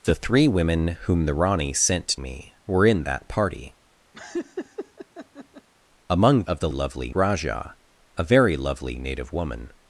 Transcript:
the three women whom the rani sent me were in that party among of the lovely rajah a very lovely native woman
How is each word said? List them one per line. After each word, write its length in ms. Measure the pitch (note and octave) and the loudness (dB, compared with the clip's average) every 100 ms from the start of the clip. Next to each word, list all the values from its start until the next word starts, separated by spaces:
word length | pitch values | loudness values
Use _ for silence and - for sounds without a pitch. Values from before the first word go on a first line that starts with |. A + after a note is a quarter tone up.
the 120 | - | 0
three 320 | D#2+ - B2 D3+ | 0 2 4 4
women 500 | F#2+ E2 E2 E2 D#2+ | 4 2 2 0 -2
whom 220 | - F2 D2+ | 0 0 2
the 80 | |
rani 380 | C#2+ F2+ F#2+ C#2+ | 2 2 0 -2
sent 340 | C2+ - F2+ - - | 0 0 0 -4 -6
me 400 | C2 C2 - _ - | -6 -12 -16 _ -2
were 180 | F#2 | 4
in 200 | G#2+ G2 | 4 4
that 240 | C#2+ C2 - | -2 -6 -4
party 480 | - G2+ - - _ _ _ _ - - F4 - - - - - - - F4 - C#4+ - C#4+ _ _ _ _ - | -2 -2 -4 -16 _ _ _ _ -20 -10 -10 -8 -12 -12 -14 -16 -18 -20 -20 -20 -20 -20 -20 _ _ _ _ -2
among 320 | F2+ A2+ C3+ F#2 | 2 4 4 0
of 140 | E2+ | -4
the 80 | D#2+ | -2
lovely 420 | C2+ C#2 C2 B1 | -2 -6 -6 -4
rajah 640 | F2+ F#2+ G2+ C2+ A1 - - _ _ _ - | 0 0 0 -4 -6 -10 -18 _ _ _ -8
a 80 | |
very 320 | D#2+ B2+ A#2+ D2 | 4 4 4 0
lovely 420 | C2+ C#2 C2 A#1+ | -4 -4 -8 -8
native 360 | C2 C2 B1 | -6 -8 -6
woman 380 | E2+ D#2+ A1+ A1+ - | -6 -4 -8 -12 -20